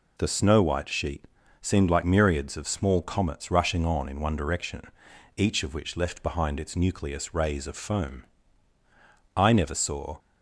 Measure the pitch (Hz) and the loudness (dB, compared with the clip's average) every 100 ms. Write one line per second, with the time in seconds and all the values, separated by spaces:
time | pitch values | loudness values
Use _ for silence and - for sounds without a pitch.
0 | _ _ 80 - 101 110 82 69 71 - | _ _ -4 2 6 6 6 0 -4 -6
1 | 71 71 - _ _ _ - 101 92 85 | -6 -8 -14 _ _ _ 0 2 4 4
2 | 85 95 101 76 69 - 73 - 101 92 | 4 4 4 2 -4 -10 -8 -2 0 0
3 | - - 87 - - 87 87 87 82 80 | 0 -2 -2 -4 0 0 2 0 0 -2
4 | 65 69 76 76 73 87 - - - _ | -4 -6 -4 -2 -2 -4 -6 -12 -16 _
5 | - - - - 101 - 76 73 - 82 | -20 -20 -16 -2 0 0 -6 -8 -8 -4
6 | 87 - 78 87 78 73 76 87 90 - | -4 -4 -6 -2 -2 -2 -6 0 0 0
7 | 73 71 - 85 78 71 69 - - 104 | -8 -8 -6 -2 -2 -2 -8 -12 -6 -4
8 | 71 65 _ _ _ _ _ _ _ _ | -4 -10 _ _ _ _ _ _ _ _
9 | _ _ _ - 104 113 76 69 - 71 | _ _ _ 4 6 6 2 -2 -4 -4
10 | 69 73 _ _ | -8 -12 _ _